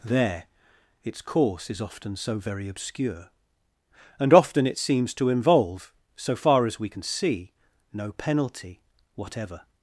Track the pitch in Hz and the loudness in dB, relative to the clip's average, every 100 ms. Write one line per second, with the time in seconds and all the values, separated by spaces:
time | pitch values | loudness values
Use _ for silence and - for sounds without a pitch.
0 | 110 127 113 87 - _ _ _ _ _ | 0 0 0 -4 -14 _ _ _ _ _
1 | 117 - - 165 127 90 - 101 107 - | -12 -12 -4 2 2 0 -10 -8 -8 -10
2 | 104 98 - 110 101 98 98 95 - - | -12 -8 -6 -6 -6 -8 -10 -10 -12 -6
3 | 131 85 85 _ _ _ _ _ _ _ | -6 -6 -16 _ _ _ _ _ _ _
4 | - _ 139 170 - 151 131 - - 131 | -20 _ 8 10 8 0 0 -2 0 0
5 | 120 - 127 123 127 165 90 92 - _ | 0 0 0 2 4 4 4 -6 -16 _
6 | _ - - 123 156 135 117 - 104 98 | _ -10 -6 0 4 4 2 -4 -10 -8
7 | - - 185 98 92 _ _ _ _ 104 | -10 -4 -2 -4 -8 _ _ _ _ -10
8 | 104 - - 151 131 - 90 90 _ _ | -8 -6 -2 0 -2 -6 -18 -18 _ _
9 | _ - 95 117 104 82 _ _ | _ -14 -10 -10 -10 -12 _ _